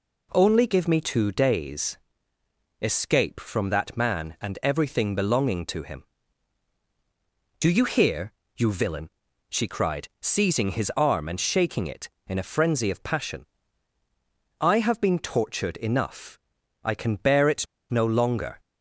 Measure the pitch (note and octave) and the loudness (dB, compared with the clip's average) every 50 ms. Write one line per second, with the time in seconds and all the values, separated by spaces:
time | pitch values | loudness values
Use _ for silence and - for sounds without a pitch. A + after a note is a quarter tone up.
0 | _ _ _ _ _ _ - F#3 F#3 G#3+ A3 A3+ B3 A#3+ - F#3 E3 E3 D#3+ D#3+ | _ _ _ _ _ _ 2 4 6 6 6 4 4 4 2 0 2 2 2 2
1 | - - - A#2 G#2+ G#2 G2 - C3+ C3+ A2+ F2 D2 C2+ C#2+ D2 - - - _ | 0 0 0 0 0 0 2 2 2 2 2 0 -2 -6 -8 -6 -6 -6 -8 _
2 | _ _ _ _ _ _ _ _ _ _ _ _ _ _ _ _ - A2 - - | _ _ _ _ _ _ _ _ _ _ _ _ _ _ _ _ -4 -4 -4 -4
3 | - _ - C#3 G#2+ - - - - - - A2 G2 G2 G2 G2+ - - - A2+ | -2 _ 2 2 2 0 -6 -14 -18 -4 -2 -2 0 0 0 -2 -2 -2 -4 -2
4 | A#2+ A#2+ G2+ E2 D#2 D#2+ D#2+ _ - G2+ F#2+ - - C#3 C3+ D#3 D#3 C3+ - B2+ | -2 -2 -2 -4 -6 -8 -10 _ -8 -8 -6 -2 -2 -2 0 0 -2 0 0 -2
5 | G#2+ G2+ G2 F#2+ G2 G2+ A#2 C3 C#3 B2+ F#2+ F2 E2 - - E2 C#2+ - D2 C2+ | 0 0 0 0 0 2 2 2 2 0 -2 -2 -4 -6 -8 -8 -8 -8 -12 -14
6 | _ _ _ _ _ _ _ _ _ _ _ _ _ _ _ _ _ _ _ _ | _ _ _ _ _ _ _ _ _ _ _ _ _ _ _ _ _ _ _ _
7 | _ _ _ _ _ _ _ _ _ _ _ _ - E3+ F3 G#3 B3+ - - C4+ | _ _ _ _ _ _ _ _ _ _ _ _ 0 2 4 4 2 2 2 2
8 | G3+ A2+ D#2+ D2+ F#2 A2 _ _ _ _ _ - A#2+ A2 G2+ F2 A#2 F#2+ D#2+ D2+ | 2 2 2 -4 -8 -10 _ _ _ _ _ 0 0 0 0 0 -2 -2 -2 -6
9 | D#2+ - _ _ _ _ _ _ _ _ - - - F#2+ - - G#2 D#2+ D2+ D2 | -10 -12 _ _ _ _ _ _ _ _ -4 -4 -4 -4 -2 -2 -2 -2 -2 -6
10 | - - _ _ - - - G3+ G#3 F#3+ D#3+ - G#2 G2 D#2+ A2+ G#2 - - - | -8 -14 _ _ -8 -4 0 0 0 2 2 0 0 -2 -2 -2 -4 -2 0 0
11 | D3+ C#3+ A2+ E2 D2 D#2+ F2 F2 - - - F#3+ F3+ E3 - - F#2 D2 - - | 0 2 0 0 -2 -6 -6 -4 -4 -2 0 0 0 0 -2 -4 -4 -4 -6 -10
12 | - - _ _ _ - F#2+ F#2+ F#2 - - - D#3+ E3+ D#3 B2+ A#2 G2+ F2+ - | -14 -18 _ _ _ -6 -4 -4 -4 -4 -2 0 2 2 2 0 0 -2 -2 -4
13 | _ - E3 D3 - - - C#2 - _ _ _ _ _ _ _ _ _ _ _ | _ -6 -4 -4 -4 -8 -10 -12 -16 _ _ _ _ _ _ _ _ _ _ _
14 | _ _ _ _ _ _ _ _ _ _ _ _ - E3 G3 A#3 G#3+ A3+ A#3 - | _ _ _ _ _ _ _ _ _ _ _ _ 2 2 4 4 2 2 0 2
15 | - F#3+ F3+ E3 - - - B2 G#2+ - - - - F2 - - - A2 A#2+ C3+ | 2 2 2 0 -2 0 0 0 0 0 -4 -4 -4 -4 -4 -2 -2 0 2 0
16 | G#2+ - - - - - - _ _ _ _ _ _ _ _ _ _ A2+ A2 - | 0 -2 -6 -14 -18 -20 -20 _ _ _ _ _ _ _ _ _ _ -4 -4 -2
17 | - A#2 G#2+ - _ C#3 C#3 C#3+ C#3+ D3 D3+ - - _ _ _ _ _ A#2+ A#2 | -2 -2 -2 2 _ 4 6 6 6 4 2 0 -6 _ _ _ _ _ 0 2
18 | A2+ A2+ A2+ A#2 A#2+ A#2+ A#2+ A2 D2 A#1+ - - _ _ _ _ | 2 2 4 2 2 2 0 -2 -4 -6 -10 -14 _ _ _ _